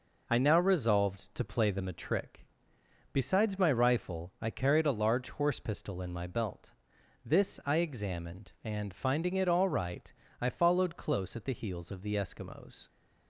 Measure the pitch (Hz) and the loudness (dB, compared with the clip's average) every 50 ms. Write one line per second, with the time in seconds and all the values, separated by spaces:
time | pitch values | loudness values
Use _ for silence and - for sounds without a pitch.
0 | _ _ _ _ _ _ 117 123 131 143 156 170 175 190 190 156 110 117 104 101 | _ _ _ _ _ _ 0 2 4 6 4 4 4 4 2 2 4 4 4 6
1 | 101 98 95 - - - _ - 113 - - 123 113 104 92 98 95 95 92 - | 4 2 0 -6 -18 -12 _ -6 -6 -2 0 2 2 2 2 0 -2 -4 -6 -8
2 | - - 117 98 - - - - - _ _ _ _ _ _ _ _ _ _ _ | -4 -2 -2 -2 -4 -8 -20 -20 -20 _ _ _ _ _ _ _ _ _ _ _
3 | _ _ _ 139 127 - - 196 220 214 196 185 190 160 127 113 120 123 123 110 | _ _ _ -2 0 2 2 2 2 2 2 2 2 4 4 4 4 4 4 2
4 | - - 87 82 85 87 _ _ 113 113 - - - 135 147 160 151 151 120 104 | 0 -4 -6 -6 -6 -8 _ _ -6 -6 -4 0 0 2 2 4 2 2 0 2
5 | 107 110 117 127 123 - - - 143 147 139 - - - 104 - - - 92 90 | 2 2 2 0 -2 -8 -4 -2 -2 0 0 -2 -4 -6 -6 -4 -6 -8 -6 -4
6 | 92 90 87 87 87 90 92 117 113 95 - - - - _ _ _ _ _ _ | -4 -4 -4 -4 -6 -4 -2 -2 -2 -2 -4 -10 -20 -20 _ _ _ _ _ _
7 | _ _ _ _ _ 113 135 190 196 - - - - 143 147 165 175 156 143 107 | _ _ _ _ _ 2 2 2 2 2 -2 -4 -2 0 0 0 0 -2 -4 -4
8 | 104 95 90 85 85 82 85 98 101 - - _ - 113 107 107 104 101 92 - | -2 -2 -2 -2 -4 -6 -8 -10 -14 -18 -20 _ -6 -4 -2 -2 -2 -4 -6 -2
9 | - 131 139 156 165 180 180 190 190 180 170 175 190 190 156 110 90 87 90 - | -2 0 0 0 -2 -2 0 0 0 2 2 2 2 2 2 0 0 -2 -4 -8
10 | _ - - _ _ - - _ 120 127 - - 175 175 180 180 185 170 - - | _ -18 -20 _ _ -20 -10 _ -4 -4 0 2 2 4 4 4 0 0 -2 -6
11 | - - 139 101 95 - - 117 - - 123 - - 98 90 87 87 - 101 92 | -2 0 0 0 0 -4 -6 -6 -4 -4 -4 -4 -4 -4 -4 -4 -6 -8 -8 -6
12 | 98 104 104 101 98 - - - 92 92 - - - - - - - - _ _ | -4 -2 -2 0 -2 -2 -4 -8 -8 -10 -10 -12 -12 -14 -14 -14 -14 -16 _ _
13 | _ _ _ _ _ | _ _ _ _ _